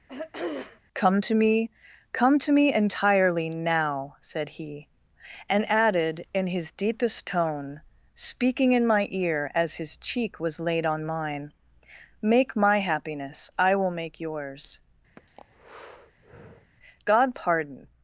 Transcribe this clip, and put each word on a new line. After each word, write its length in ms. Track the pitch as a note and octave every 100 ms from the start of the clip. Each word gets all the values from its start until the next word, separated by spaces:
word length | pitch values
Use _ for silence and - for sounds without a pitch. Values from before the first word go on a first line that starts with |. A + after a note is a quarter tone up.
| _ C4 D#4+ - F4 C#4 - - _
"Come 280 | - F#3+ G3
to 140 | -
me, 360 | A3 A3 A3 A3+ _ - - _
come 300 | - B3 C#4+
to 120 | -
me 220 | C#4+ C#4+
entirely 760 | A3 G#3 - G#3 G3 F#3 E3+ D#3+
now," 680 | E3 E3 E3 D#3 C#3 C#3 -
said 280 | - D#3+ D3
he; 400 | - D3+ C#3+ - _ _ _ - - -
and 160 | G3+ G#3+
added, 560 | A3 A3+ F3+ D#3+ D#3+ -
in 140 | F#3+ F#3
his 240 | F3+ D#3+
deepest 520 | - G#3 A3+ A#3 -
tone, 560 | - F3+ E3 D3 C#3 D3 - _ _
speaking 600 | - - - B3 B3 B3+
in 120 | B3
my 220 | A#3 G#3+ G3+
ear 400 | F#3+ F3 D3+ D3
as 220 | - E3 -
his 200 | D#3 -
cheek 420 | - A#3+ A3+ -
was 180 | E3 D3+
laid 260 | E3 E3
on 200 | D#3+ D#3
mine, 480 | D#3 D#3+ D#3 C#3+ D3 _ _ _ - - - _
"Make 360 | G#3+ A#3+ C4 G#3+
my 220 | G3+ G#3
happiness, 760 | G3 D#3 D#3+ D3 C#3 D3 - -
I 200 | F#3 G3
will 160 | F#3+
make 260 | E3+ E3 -
yours." 600 | D#3+ D#3 C#3 C#3 - - _ _ _ - _ - - _ - - - - - _ _ - - - _ _ - _
"God 300 | - G#3+ C4
pardon 540 | A#3+ - E3 D3 C3 - _